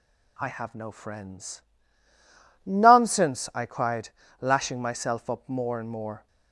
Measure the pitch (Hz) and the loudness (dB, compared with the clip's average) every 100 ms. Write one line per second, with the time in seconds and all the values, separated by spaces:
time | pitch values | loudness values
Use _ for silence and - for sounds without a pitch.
0 | _ _ _ - 131 - 117 110 110 - | _ _ _ -10 -8 -8 -10 -10 -14 -12
1 | 110 107 98 95 - - _ _ _ _ | -14 -12 -14 -14 -16 -18 _ _ _ _
2 | _ _ _ - - _ - 190 226 240 | _ _ _ -20 -20 _ -4 6 10 10
3 | 233 - 160 123 - 127 120 - 120 117 | 8 2 2 0 -8 -8 -8 -2 -2 -2
4 | 107 _ - - 127 135 - 127 120 120 | -6 _ -20 -8 0 0 0 -4 -6 -4
5 | 123 117 - 117 - 131 120 120 113 113 | -4 -4 -4 -8 -6 -6 -4 -6 -8 -8
6 | 107 107 _ _ _ | -8 -10 _ _ _